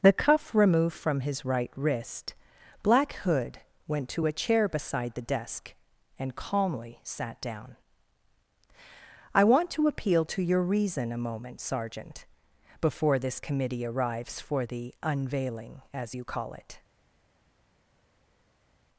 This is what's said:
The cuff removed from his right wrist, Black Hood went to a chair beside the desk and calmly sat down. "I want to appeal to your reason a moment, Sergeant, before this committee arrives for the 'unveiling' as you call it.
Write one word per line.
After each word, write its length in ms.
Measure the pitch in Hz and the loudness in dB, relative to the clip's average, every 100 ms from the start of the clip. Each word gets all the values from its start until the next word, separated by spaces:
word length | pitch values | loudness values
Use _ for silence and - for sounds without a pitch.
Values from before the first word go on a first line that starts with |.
The 100 | 196 | 8
cuff 420 | - - 302 - | 6 4 4 4
removed 400 | 214 202 165 165 | 4 6 6 2
from 240 | - 160 139 | 0 -2 0
his 260 | 135 135 | -2 -4
right 240 | 131 127 123 | -2 -2 -2
wrist, 580 | - 147 123 - - - - _ _ - - | -2 0 0 -4 -12 -14 -16 _ _ -20 -4
Black 320 | 202 240 294 - | 4 4 4 -4
Hood 420 | 180 147 123 - _ _ - | 0 0 0 -10 _ _ -6
went 220 | 151 131 | -4 -2
to 160 | - | -2
a 80 | 156 | -2
chair 340 | 151 - 226 208 | -2 0 2 2
beside 480 | 147 - 131 120 | -2 -4 -4 -4
the 60 | 123 | -6
desk 540 | 117 131 113 - - - _ _ _ - | -4 -4 -4 -12 -14 -20 _ _ _ -8
and 160 | 135 | -6
calmly 640 | - - 202 190 127 117 - | -6 -2 0 0 -2 -8 -14
sat 360 | - - 120 120 | -14 -6 -6 -6
down. 340 | 123 110 123 120 _ _ _ _ _ _ _ _ _ - - - - - - | -8 -8 -12 -18 _ _ _ _ _ _ _ _ _ -20 -20 -20 -20 -20 0
"I 100 | - | 4
want 260 | 208 262 349 | 6 6 4
to 160 | - 302 | 2 0
appeal 360 | - 208 170 | 2 2 2
to 180 | 160 - | 2 -2
your 200 | 175 180 | 2 2
reason 500 | 180 208 208 147 117 | 2 0 0 -2 -2
a 60 | 117 | -2
moment, 420 | 120 113 123 120 | -4 -6 -10 -12
Sergeant, 640 | - 127 113 - - - - _ _ _ _ - | -6 -4 -4 -10 -14 -16 -18 _ _ _ _ -2
before 380 | 156 - 151 135 | -2 2 2 4
this 220 | 127 - | 0 -6
committee 440 | - 139 127 123 | -2 -2 0 -2
arrives 540 | 117 120 123 117 120 - | -2 0 -2 -2 -6 -12
for 260 | - 143 | -4 -2
the 300 | 120 120 120 - | -2 -6 -8 -6
'unveiling' 800 | 156 143 131 139 131 113 113 139 - | -2 0 0 -2 -2 -6 -10 -16 -10
as 220 | 135 120 | -8 -6
you 140 | 127 123 | -8 -6
call 260 | 123 117 | -6 -6
it. 260 | - - - _ _ _ _ _ _ _ _ _ _ _ _ _ _ _ _ _ _ _ _ _ | -10 -16 -20 _ _ _ _ _ _ _ _ _ _ _ _ _ _ _ _ _ _ _ _ _